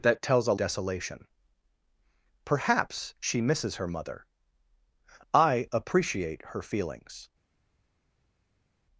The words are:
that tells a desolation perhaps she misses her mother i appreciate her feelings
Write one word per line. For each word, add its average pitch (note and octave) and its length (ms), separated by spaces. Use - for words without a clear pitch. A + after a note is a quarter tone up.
that A#2 200
tells B2 240
a G#2 120
desolation F#2+ 720
perhaps - 720
she - 200
misses A#2 360
her F#2 120
mother D#2 380
i C#3 400
appreciate G#2 720
her - 180
feelings - 680